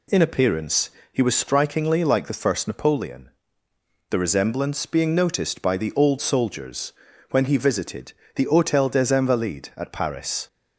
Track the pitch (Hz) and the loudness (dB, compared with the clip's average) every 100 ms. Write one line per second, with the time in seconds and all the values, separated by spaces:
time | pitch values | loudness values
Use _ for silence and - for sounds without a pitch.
0 | _ 196 156 - 127 80 76 - - - | _ 2 4 4 2 2 -2 -2 -4 -10
1 | _ - 123 123 - 139 147 160 156 160 | _ 0 2 2 2 2 2 0 0 0
2 | 160 110 76 - 101 87 - - 151 143 | 2 2 0 -2 0 0 -4 0 0 0
3 | 80 64 65 _ _ _ _ _ _ _ | -4 -10 -18 _ _ _ _ _ _ _
4 | _ 95 87 98 104 127 139 143 - 160 | _ -2 2 2 0 0 -4 -4 -2 0
5 | 160 165 180 - 82 - 92 92 107 - | 2 2 0 -2 -6 -2 -2 -2 -2 2
6 | 147 135 - 131 117 - 65 - - _ | 2 2 -2 0 -2 -6 -12 -12 -14 _
7 | - _ _ 131 135 139 139 101 85 67 | -20 _ _ 0 2 2 2 0 -6 -10
8 | 65 _ _ - 135 160 160 143 135 131 | -14 _ _ -2 2 2 4 2 2 0
9 | 123 135 131 120 110 69 - - - - | 2 2 2 0 -2 -6 -12 -10 -10 -4
10 | 80 67 - - - _ _ | -4 -4 -8 -10 -10 _ _